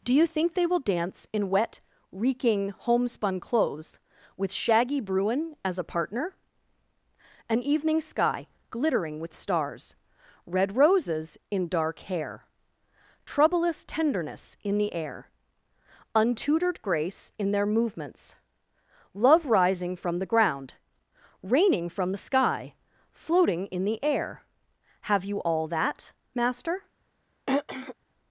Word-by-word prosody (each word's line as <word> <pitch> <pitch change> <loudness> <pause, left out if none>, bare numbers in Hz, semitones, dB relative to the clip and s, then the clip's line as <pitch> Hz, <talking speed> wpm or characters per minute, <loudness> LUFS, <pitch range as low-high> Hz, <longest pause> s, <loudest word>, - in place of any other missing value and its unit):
Do 245 - +3
you 315 +4 +7
think 330 +1 -1
they 360 -2 +3
will 355 +1 +2
dance 185 - -2
in 205 -3 -1
wet, 200 +4 +1 0.3
reeking 220 -2 0
homespun 235 -5 0
clothes, 170 -7 -1 0.4
with 195 0 -3
shaggy 240 +7 +3
bruin 225 +9 -1
as 185 -1 -2
a 180 - -1
partner? 230 - -3 1.1
An 230 +1 +1
evening 310 +3 +1
sky 315 - 0 0.2
glittering 205 - -1
with 165 +1 -8
stars, - - -3 0.5
red 190 +3 0
roses 265 - +3
in 185 -3 0
dark 160 -2 -1
hair, 175 -5 -6 0.8
troublous 335 +2 +3
tenderness 280 - -2
in 205 0 0
the 210 0 0
air, 160 -3 -7 0.9
untutored 290 +10 +2
grace 175 -2 0
in 200 -1 -1
their 205 0 +1
movements, 225 +1 -2 0.8
love 280 - +6
rising 185 -5 +3
from 175 -1 -3
the 190 - -2
ground, 190 - +2 0.7
raining 245 - +3
from 185 +1 -2
the 195 - -2
sky, 265 +5 +2 0.4
floating 320 - +2
in 185 -1 -4
the 215 +3 -1
air, 295 0 -1 0.6
have 200 -3 +1
you 205 0 -3
all 160 -2 0
that, 170 - -2 0.2
master? 250 +10 -1
210 Hz, 120 wpm, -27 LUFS, 185-285 Hz, 1.1 s, you